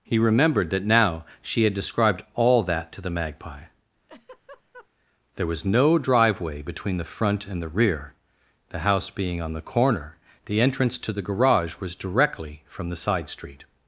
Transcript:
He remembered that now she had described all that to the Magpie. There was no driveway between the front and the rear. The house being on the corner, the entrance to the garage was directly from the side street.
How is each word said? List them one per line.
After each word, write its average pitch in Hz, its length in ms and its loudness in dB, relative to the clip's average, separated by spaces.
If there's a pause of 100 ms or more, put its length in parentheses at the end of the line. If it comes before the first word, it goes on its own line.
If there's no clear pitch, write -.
He 117 140 0
remembered 113 540 4
that 95 120 -2
now 104 420 2 (180)
she - 200 0
had 104 120 2
described 101 480 0 (100)
all 120 300 4
that 85 300 -2
to - 80 -14
the 90 100 -6
Magpie. 78 540 -6 (1700)
There 92 120 -4
was 82 180 -4
no 131 320 4
driveway 113 640 2
between 90 360 -4
the 85 120 -6
front 101 380 -2
and 92 160 -6
the 80 60 -6
rear. 80 440 0 (560)
The 87 100 -8
house 95 300 0
being 87 320 -4
on 80 120 -4
the 78 80 -6
corner, 104 580 0 (260)
the 107 160 0
entrance 127 380 2
to - 140 -4
the 95 100 -4
garage 101 540 2
was 90 180 -6
directly 90 720 -2
from - 220 -6
the 87 120 -4
side 90 260 -2
street. - 360 -10 (240)